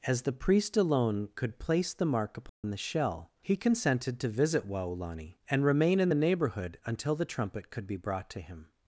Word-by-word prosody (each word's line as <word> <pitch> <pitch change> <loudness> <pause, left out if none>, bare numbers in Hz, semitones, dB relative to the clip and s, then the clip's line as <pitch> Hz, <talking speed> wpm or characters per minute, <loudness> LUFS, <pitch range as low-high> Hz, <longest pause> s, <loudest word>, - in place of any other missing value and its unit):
As 130 -2 0
the - - 0
priest 205 - +2
alone 120 - +3
could 120 -2 -5
place 170 +1 +1
the 180 - 0
mark 110 -7 -1
upon 105 - -9
the 100 - -6
shell, 100 - -2
he 195 - +1
consented 135 - +1
to 125 - -1
visit 145 +3 +2
Waolani, 90 -3 -7
and 140 0 +2
remain 155 +6 +5
in 185 -1 +4
the 165 - +4
neighborhood 145 - +1
until 145 +7 -1
the 170 - 0
trumpet 110 - -5
could 95 - -9
be 100 - -5
brought 95 +1 -5
to 95 - -9
him. 80 -2 -16
125 Hz, 195 wpm, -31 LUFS, 100-160 Hz, -, remain